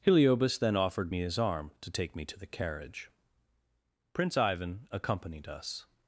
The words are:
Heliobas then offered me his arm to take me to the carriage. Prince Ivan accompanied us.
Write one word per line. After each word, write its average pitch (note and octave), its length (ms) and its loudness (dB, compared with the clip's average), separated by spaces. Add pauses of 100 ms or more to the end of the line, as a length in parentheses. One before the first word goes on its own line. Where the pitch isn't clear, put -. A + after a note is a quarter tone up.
Heliobas C3 520 6
then A2 180 2
offered F#2+ 380 0
me F2+ 100 -2
his F2 180 -2
arm E2 420 -2
to F2 100 -12
take F2 240 -6
me D#2 100 -8
to - 140 -14
the F#2 80 -16
carriage. - 640 -10 (1000)
Prince F3 240 -2
Ivan F#2+ 540 -2
accompanied E2+ 580 -6
us. - 380 -12 (200)